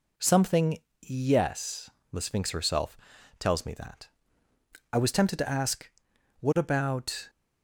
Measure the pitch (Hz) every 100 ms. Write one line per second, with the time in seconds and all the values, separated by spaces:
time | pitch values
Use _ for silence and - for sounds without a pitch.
0 | _ _ - 185 190 170 160 156 _ _
1 | - 131 131 135 85 - - - - _
2 | _ 87 - 104 92 82 - 78 - -
3 | - - - _ 101 85 78 - - -
4 | - _ _ _ _ _ _ - _ 120
5 | 123 - 196 - 139 135 131 - - _
6 | _ _ _ _ 127 165 156 139 139 131
7 | - - - _ _ _